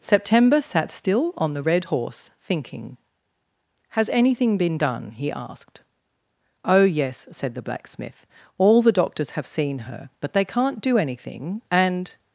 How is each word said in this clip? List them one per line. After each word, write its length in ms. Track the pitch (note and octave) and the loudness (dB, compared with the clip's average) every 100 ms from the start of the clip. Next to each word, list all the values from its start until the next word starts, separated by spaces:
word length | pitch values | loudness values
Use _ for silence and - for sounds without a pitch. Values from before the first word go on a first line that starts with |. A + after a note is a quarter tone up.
September 580 | - G3+ - A3+ B3 D4+ | 2 0 4 4 6 4
sat 300 | - E3+ D#3 | 2 -2 -2
still 400 | - F#3 G#3 E4+ - | -6 -2 0 -2 -2
on 160 | D#3 | -4
the 80 | C#3+ | -2
red 260 | C#3+ F3 F3 | 0 0 0
horse 400 | C#3 B2 - - _ | -4 -4 -10 -18 _
thinking. 580 | _ E3+ C3 A#2 A2+ B2+ _ _ _ _ _ _ _ _ _ | _ -6 -6 -12 -14 -16 _ _ _ _ _ _ _ _ _
'Has 200 | - G#3+ | -2 0
anything 460 | B3 B3 B3+ A#3+ | 2 2 2 0
been 220 | G3+ F3 D#3+ | 2 0 0
done?' 320 | D3 A#2+ A2+ | -2 -2 -10
he 220 | A2 C#3+ | -6 -6
asked. 500 | - B2 - - - _ _ _ _ _ _ _ _ | -6 -10 -14 -20 -20 _ _ _ _ _ _ _ _
'Oh 200 | - F#3+ | 2 4
yes,' 440 | G3 D3+ C3+ B2 - | 4 2 -2 -6 -18
said 240 | F#3+ C3 | -8 -6
the 80 | A#2+ | -6
blacksmith. 640 | A#2 A#2+ - - A#2 _ _ - _ - | -8 -8 -10 -12 -12 _ _ -20 _ 2
'All 240 | F#3+ A3+ | 6 6
the 80 | A#3 | 6
doctors 400 | F#3 E3+ - C#3+ | 2 0 -2 -4
have 160 | - - | -6 -6
seen 420 | - C#3+ C3+ A#2 | -4 -2 -4 -8
her, 220 | A#2 B2+ _ | -12 -14 _
but 140 | D3+ | -2
they 100 | G3 | -2
can't 380 | F#3+ A#3+ C4+ B3+ | 0 -2 -2 -2
do 160 | C4 A#3+ | 0 0
anything. 640 | D3 A#2+ - - D3+ G#3+ _ | 0 -4 -10 -10 -8 -10 _
And 420 | F3+ F#3 F3+ F#3 - _ | 2 2 0 -6 -14 _